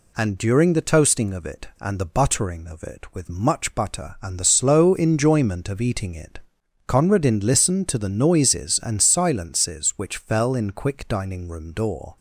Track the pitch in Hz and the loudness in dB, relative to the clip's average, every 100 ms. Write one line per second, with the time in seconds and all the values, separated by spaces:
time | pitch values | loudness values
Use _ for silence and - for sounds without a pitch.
0 | _ - 107 95 113 131 175 160 - 160 | _ -4 -4 -2 2 4 4 2 2 4
1 | 143 - 104 92 78 - - _ 101 98 | 4 2 -2 -4 -10 -12 -16 _ -8 -6
2 | 90 - 139 - 98 85 82 78 - - | -2 2 2 0 -4 -6 -12 -12 -14 -14
3 | - 98 87 90 120 - - - 101 - | -14 -14 -10 -2 0 0 -4 -4 -4 -6
4 | 69 - 98 90 90 - 127 151 175 185 | -12 -12 -12 -2 2 2 4 6 6 4
5 | 165 156 151 156 120 87 87 98 123 117 | 2 4 4 4 2 -2 -6 -4 -2 -2
6 | 98 82 - - - _ _ _ - 131 | -6 -10 -14 -16 -18 _ _ _ 0 2
7 | 175 208 143 107 104 131 185 190 180 120 | 4 4 4 2 2 2 2 0 -2 -4
8 | 101 98 151 170 135 73 71 - - 107 | -2 2 4 4 4 0 -2 -4 -4 0
9 | - 175 180 117 82 - - 78 - - | 2 2 0 -2 -4 -4 -4 -2 -6 -4
10 | 92 - - 110 120 127 104 - 139 - | -8 -10 -2 0 0 0 -4 -4 -6 -6
11 | - 104 95 92 87 82 82 80 110 78 | -6 -6 -4 -8 -8 -10 -10 -4 -4 -4
12 | - - | -10 -16